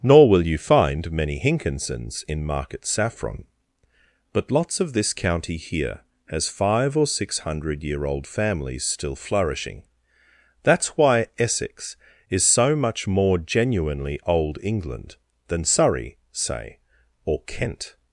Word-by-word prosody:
Nor 140 +2 +11
will 90 -4 +5
you 80 -1 0
find 80 +4 +3
many 75 -2 -3
Hinkinsons 70 - -2
in 75 0 -5
Market 70 -2 -6
Saffron. - - -2 0.9
But - - -2
lots 155 +5 +1
of 180 -8 -2
this 105 -2 +1
county 85 -2 -2
here 80 - -5 0.3
has - - -1
five 115 +8 +1
or 155 -1 +4
six 130 -9 -1
hundred 75 -1 -6
year 75 -1 -4
old 70 -1 -4
families 75 -13 -3
still 70 -2 -2
flourishing. 70 - -3 0.8
That's - - +3
why 130 -7 +5
Essex 120 -1 -2 0.3
is 95 0 +3
so 125 +5 +7
much 115 -6 -2
more 95 -2 +2
genuinely 80 - -1
Old 80 -3 0
England 95 - -6 0.3
than 85 -1 -4
Surrey, - - +3
say, 65 -1 -5 0.5
or - - -2
Kent. - - -7
85 Hz, 130 wpm, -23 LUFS, 75-115 Hz, 0.9 s, Nor